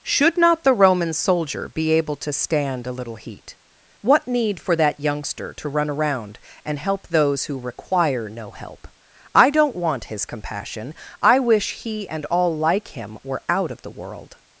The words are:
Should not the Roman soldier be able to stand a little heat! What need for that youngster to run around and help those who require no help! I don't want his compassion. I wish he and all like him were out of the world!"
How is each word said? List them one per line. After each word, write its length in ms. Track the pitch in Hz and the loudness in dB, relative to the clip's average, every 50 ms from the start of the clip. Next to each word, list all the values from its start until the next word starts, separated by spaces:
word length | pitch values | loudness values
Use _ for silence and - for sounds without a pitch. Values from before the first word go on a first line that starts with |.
| _ | _
Should 340 | - - - 285 320 - | -2 0 4 4 4 4
not 260 | 349 339 339 339 330 - | 4 4 4 4 4 4
the 100 | 269 254 | 2 6
Roman 400 | 202 196 190 185 180 175 165 156 | 8 6 6 6 4 2 -2 -2
soldier 560 | - - - 180 175 160 147 - 104 - 139 | 0 2 2 2 2 0 -2 -4 -6 -8 -6
be 220 | - 160 160 156 | -4 -2 0 2
able 240 | 156 160 156 151 147 | 2 2 2 0 -6
to 160 | - - 151 143 | -4 -4 -6 -4
stand 540 | - - - 165 147 143 139 131 123 117 | -4 -2 0 0 0 0 -2 -4 -4 -6
a 40 | 127 | -8
little 260 | 127 123 123 120 113 | -8 -8 -8 -10 -10
heat! 380 | 107 - 120 104 - _ - - _ _ _ _ _ _ _ _ _ | -12 -12 -14 -14 -14 _ -20 -20 _ _ _ _ _ _ _ _ _
What 260 | - 214 277 - - | 4 4 4 4 4
need 320 | - 247 247 233 214 202 - | 0 0 0 0 0 -2 -4
for 160 | - - 170 | -2 -2 2
that 240 | 160 156 147 143 - | 4 4 2 2 0
youngster 540 | 143 147 147 147 147 - - - 101 87 - | -2 -2 -2 -2 -6 -8 -8 -8 -8 -10 -10
to 160 | - - 147 | -8 -8 -4
run 200 | 139 147 147 151 | -2 -2 -2 -2
around 500 | 143 143 156 151 139 123 110 101 104 - - - - - _ | -2 -2 0 0 -2 -4 -6 -10 -14 -18 -20 -20 -20 -12 _
and 140 | - 147 143 | -6 -6 -4
help 280 | - 196 196 196 - | -2 -4 -4 -4 -4
those 380 | - 165 160 151 143 143 139 - | 0 2 2 4 4 2 -2 -4
who 140 | - 143 131 | -6 -6 -6
require 680 | 123 123 - - - - 190 180 170 151 135 120 110 | -6 -8 -8 -10 -6 -2 0 2 2 2 0 -2 -4
no 240 | 104 110 117 110 101 | -6 -8 -10 -12 -12
help! 360 | 98 - 104 95 - - - - _ _ _ _ _ - - - _ | -12 -12 -14 -14 -14 -16 -18 -20 _ _ _ _ _ -20 -20 2 _
I 140 | 170 220 285 | 6 6 6
don't 260 | 262 302 302 294 - | 6 4 2 2 2
want 300 | 180 170 165 143 120 - | -2 -2 -2 -2 -2 -6
his 200 | - 113 104 - | -8 -8 -8 -8
compassion. 680 | - - 110 - - 107 101 98 - - 110 110 135 160 - - - - _ | -8 -8 -10 -8 -8 -8 -8 -8 -8 -8 -8 -8 -8 -10 -12 -18 -20 -8 _
I 180 | - 202 247 277 | 4 4 4 4
wish 440 | 254 233 226 208 208 - - - - | 4 4 2 2 2 -4 -10 -8 -8
he 260 | 233 214 214 208 - | -8 -6 -6 -6 -6
and 160 | - 156 143 | -8 -8 -4
all 320 | - - 180 180 175 160 | -2 0 0 2 0 0
like 320 | 151 156 160 180 208 _ - | 0 2 2 2 0 _ -6
him 300 | - 131 107 104 110 - - | -12 -10 -10 -10 -12 -12 -6
were 200 | 135 135 - _ | -6 -6 -4 _
out 240 | - 170 190 190 143 | -2 -2 0 -2 -4
of 120 | 117 - - | -6 -10 -12
the 80 | - | -14
world!" 460 | - 98 90 98 104 95 - - - _ _ _ _ _ | -12 -10 -10 -10 -10 -12 -14 -18 -20 _ _ _ _ _